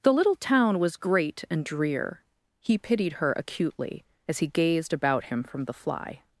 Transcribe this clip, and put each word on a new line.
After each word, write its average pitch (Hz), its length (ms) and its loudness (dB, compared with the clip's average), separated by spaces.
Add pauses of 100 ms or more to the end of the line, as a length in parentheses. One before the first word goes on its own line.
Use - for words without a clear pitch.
The 269 100 6
little 370 220 4
town 233 440 2
was 170 180 0
great 175 520 0
and 156 140 -2
drear; 147 600 -2 (360)
he 220 180 0
pitied 208 360 -2
her 143 200 0
acutely - 720 -4 (240)
as 156 120 -4
he 165 80 0
gazed 165 460 0
about 139 320 0
him 123 180 -4
from 135 220 -8
the 120 80 -6
fly. - 480 -8 (200)